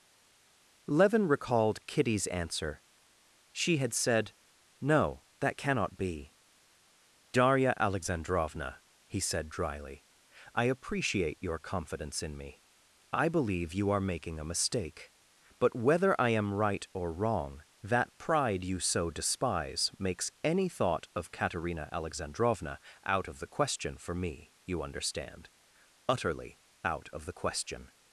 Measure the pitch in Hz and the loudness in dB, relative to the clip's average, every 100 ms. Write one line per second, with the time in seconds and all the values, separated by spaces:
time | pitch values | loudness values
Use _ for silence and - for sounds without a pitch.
0 | _ _ _ _ _ _ _ _ - 151 | _ _ _ _ _ _ _ _ 0 6
1 | 202 220 190 139 - 117 110 101 - - | 6 6 4 2 4 4 4 2 -2 2
2 | 120 107 - 90 82 - 78 73 _ _ | 2 2 0 -2 -2 -4 -4 -6 _ _
3 | _ _ _ _ _ - - 156 127 - | _ _ _ _ _ -4 0 2 0 0
4 | - 113 104 _ _ _ _ _ 135 151 | 2 2 2 _ _ _ _ _ 2 4
5 | 85 65 _ _ 139 - 139 127 90 - | 4 -2 _ _ -2 -2 0 0 0 0
6 | 95 78 71 _ _ _ _ _ _ _ | -4 -4 -10 _ _ _ _ _ _ _
7 | _ _ _ 123 127 135 131 - 104 95 | _ _ _ 4 6 6 4 4 0 0
8 | 92 85 80 90 78 82 65 - _ _ | -2 -4 0 0 0 -4 -8 -10 _ _
9 | _ 98 - 87 78 - 82 73 69 69 | _ -4 -2 -4 -4 -4 -4 -6 -12 -16
10 | _ _ _ - - - 120 131 - 202 | _ _ _ -20 -8 -2 0 -2 -4 -4
11 | 147 107 80 71 90 82 - 92 78 76 | 0 0 0 -2 -6 -6 -4 -6 -4 -8
12 | 76 - 80 71 69 - _ _ _ _ | -6 -6 -8 -8 -12 -16 _ _ _ _
13 | _ - 156 165 113 90 82 92 101 101 | _ 0 2 2 2 0 0 0 2 2
14 | 95 85 - 80 78 85 - 123 78 - | 2 -2 -6 -8 -4 -2 0 -2 -4 -10
15 | - _ _ _ _ _ 120 120 117 175 | -20 _ _ _ _ _ 2 4 4 4
16 | 196 - 120 110 104 98 107 98 - 95 | 4 4 4 4 2 2 2 0 -6 -4
17 | 87 82 110 104 71 69 - _ 98 120 | -4 0 0 0 -2 -8 -20 _ 0 0
18 | - _ - 156 127 95 92 92 - 107 | 0 _ 0 2 2 0 -2 -2 0 0
19 | 85 78 - - 127 92 69 67 - - | 0 -2 -4 0 0 0 -2 -4 -4 -2
20 | 95 90 - _ 147 180 185 - 101 80 | -4 -2 -6 _ 0 2 0 2 2 2
21 | - - 85 - 101 87 85 82 73 85 | -2 -8 -8 -2 -2 0 -4 -4 -6 -6
22 | 80 - 76 73 117 110 76 67 - - | -6 -8 -8 0 2 2 -4 -10 -14 -12
23 | - 98 - 71 85 - 143 - 76 67 | -2 -2 -2 -10 -8 -2 -2 -2 -6 -8
24 | - 87 90 69 - _ - 87 71 67 | -6 -4 -4 -6 -16 _ -6 -4 -4 -6
25 | - - 69 - - _ _ _ _ _ | -6 -6 -10 -14 -20 _ _ _ _ _
26 | - 127 92 69 58 - _ _ 87 78 | -2 0 0 -2 -8 -16 _ _ -4 -4
27 | - - 78 - 87 - - 62 64 _ | -8 -10 -10 -4 -4 -4 -8 -12 -14 _
28 | _ | _